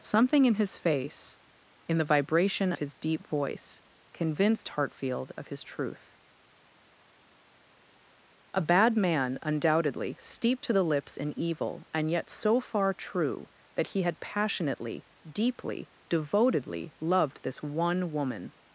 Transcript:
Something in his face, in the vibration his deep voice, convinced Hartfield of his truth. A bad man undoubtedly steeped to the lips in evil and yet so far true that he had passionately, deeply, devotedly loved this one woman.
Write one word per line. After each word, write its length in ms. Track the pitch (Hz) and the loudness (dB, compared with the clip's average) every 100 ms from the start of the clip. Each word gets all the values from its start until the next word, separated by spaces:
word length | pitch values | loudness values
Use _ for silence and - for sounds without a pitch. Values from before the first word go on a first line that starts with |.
Something 420 | - 214 254 294 | 2 4 6 6
in 100 | 262 | 6
his 220 | 208 202 - | 4 0 0
face, 640 | 170 143 139 - - - _ _ _ _ - | 0 0 -2 -10 -16 -16 _ _ _ _ 0
in 120 | 165 | 0
the 100 | 151 | 4
vibration 640 | 147 147 160 190 - 190 - | 4 4 2 2 2 0 0
his 180 | 147 - | -4 -2
deep 320 | 156 156 - | -2 -2 -2
voice, 520 | 151 139 - - - _ _ _ | -2 -2 -4 -12 -18 _ _ _
convinced 580 | - 160 151 202 226 - | -4 -2 2 2 2 -4
Hartfield 640 | - 139 - 135 127 131 - | -2 -4 -2 -4 -4 -6 -10
of 100 | 139 | -10
his 140 | 143 | -10
truth. 560 | - - 131 - - - _ _ _ _ _ _ _ _ _ _ _ _ _ _ _ _ _ _ _ _ _ _ _ | -10 -6 -6 -6 -18 -20 _ _ _ _ _ _ _ _ _ _ _ _ _ _ _ _ _ _ _ _ _ _ _
A 60 | - | -2
bad 380 | 156 185 226 220 | 4 6 6 4
man 400 | 185 156 127 135 | 2 2 0 -2
undoubtedly 760 | 156 151 160 160 156 117 104 170 | -2 2 2 2 0 -2 -6 -6
steeped 460 | - - 233 254 | -14 -2 -2 0
to 100 | - | 0
the 100 | 196 | 2
lips 320 | 170 147 - - | 2 0 -2 -6
in 220 | 147 - | -6 -2
evil 480 | 170 160 113 110 156 | -4 -2 -4 -6 -6
and 160 | 156 156 | -2 0
yet 180 | 165 - | -2 -4
so 320 | - 214 240 | -2 0 0
far 320 | - 214 196 | 0 0 0
true 580 | 190 - 185 147 - - _ _ - | -2 -4 -2 0 -2 -10 _ _ -4
that 120 | 160 | -2
he 140 | 196 | 0
had 180 | 175 165 | -2 -4
passionately, 840 | - 208 214 - 151 - 120 85 - _ 160 | -8 -2 -2 -2 -2 -2 -6 -8 -12 _ -10
deeply, 580 | 147 240 - - - - _ _ | -2 -2 -2 -8 -8 -10 _ _
devotedly 840 | 165 151 202 247 170 - 85 156 _ | -2 0 2 4 2 -2 -8 -8 _
loved 440 | 165 185 147 - | 0 2 2 -2
this 180 | 139 - | -8 -6
one 500 | 147 147 170 180 180 | -6 -2 0 0 -2
woman. 400 | 151 135 107 101 - _ | -2 -2 -4 -10 -14 _